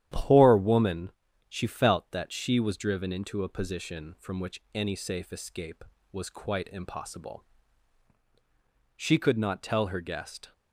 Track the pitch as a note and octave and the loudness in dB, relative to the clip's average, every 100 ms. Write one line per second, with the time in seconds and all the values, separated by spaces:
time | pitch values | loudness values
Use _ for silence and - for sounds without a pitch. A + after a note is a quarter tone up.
0 | _ - - C#3 C3+ G#2+ F#2+ A#2 G#2+ E2+ | _ -4 8 10 10 8 6 4 2 -2
1 | F2+ _ _ _ _ - A#2+ - B2 F2+ | -10 _ _ _ _ -6 -6 2 2 2
2 | _ F2+ D#2+ - - B2 A2 F#2+ G#2 F#2+ | _ -8 -8 -8 0 0 0 -2 -4 -2
3 | F#2 F#2 G2+ G2+ F#2 - F#2 F2+ - E2 | -4 -6 -6 -6 -4 -4 -4 -6 -8 -10
4 | D#2 F2+ - F#2+ F2+ - _ G#2+ G#2 G2 | -12 -14 -8 -6 -6 -10 _ -4 -4 -4
5 | - F2+ - F#2+ - - E2 - - _ | -6 -8 -8 -14 -12 -10 -12 -14 -20 _
6 | _ F#2+ F2+ - - G2 - G2 F2 C#2+ | _ -10 -10 -10 -4 -4 -4 -10 -10 -12
7 | - - D#2 - _ _ _ _ _ _ | -12 -14 -14 -16 _ _ _ _ _ _
8 | _ _ _ _ _ _ _ _ _ _ | _ _ _ _ _ _ _ _ _ _
9 | - D#3+ C#3+ A2+ G#2+ F#2 - A2 G2+ F#2 | 0 2 4 2 0 -4 -2 0 0 -4
10 | E2+ D#2 - - - _ _ | -6 -8 -10 -16 -20 _ _